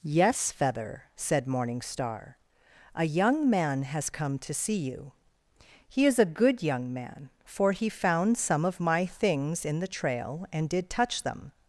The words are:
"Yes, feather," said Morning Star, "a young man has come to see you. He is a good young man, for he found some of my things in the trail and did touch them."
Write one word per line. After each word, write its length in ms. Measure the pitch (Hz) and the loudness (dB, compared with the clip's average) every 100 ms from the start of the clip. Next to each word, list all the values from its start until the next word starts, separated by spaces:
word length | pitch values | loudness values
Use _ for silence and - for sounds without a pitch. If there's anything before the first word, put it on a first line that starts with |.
"Yes, 480 | 156 156 196 269 - | 2 4 4 4 -4
feather," 520 | - 135 117 - - - - | 0 0 0 -10 -12 -18 -10
said 300 | - 151 131 | 0 0 2
Morning 360 | 127 120 120 | -2 -2 -4
Star, 560 | - - 123 110 - - _ _ _ - - - | -6 -4 -4 -6 -12 -20 _ _ _ -20 -12 -2
"a 80 | |
young 460 | 165 156 208 302 285 | 0 2 2 4 4
man 320 | 196 156 135 | 4 2 0
has 280 | 135 156 - | -2 -4 -6
come 280 | - 147 139 | -4 -4 -4
to 160 | - | -6
see 240 | 143 - 214 | -6 -2 -2
you. 340 | 135 - 139 _ _ _ _ _ - - _ | -4 -8 -14 _ _ _ _ _ -20 -20 _
He 180 | - 277 | 4 4
is 120 | 254 | 6
a 80 | 190 | 4
good 360 | 156 247 247 | 6 4 4
young 300 | 156 127 123 | 0 -2 -2
man, 360 | 127 120 - 143 _ | -6 -8 -14 -18 _
for 280 | - - 196 | -16 0 0
he 180 | 190 220 | 2 -2
found 480 | - 185 170 202 233 | 0 2 2 2 2
some 260 | - 151 | 2 2
of 160 | 175 180 | 2 0
my 260 | 170 165 180 | 0 2 0
things 600 | - 208 147 147 165 156 | 0 2 2 0 -2 -2
in 140 | 151 | -4
the 80 | 185 | -4
trail 580 | - 147 123 - 151 196 | -2 -2 -2 -4 -8 -6
and 180 | 160 156 | -4 0
did 200 | 180 185 | -2 -2
touch 340 | - 247 - | -2 0 0
them." 280 | - - 139 _ | -6 -8 -14 _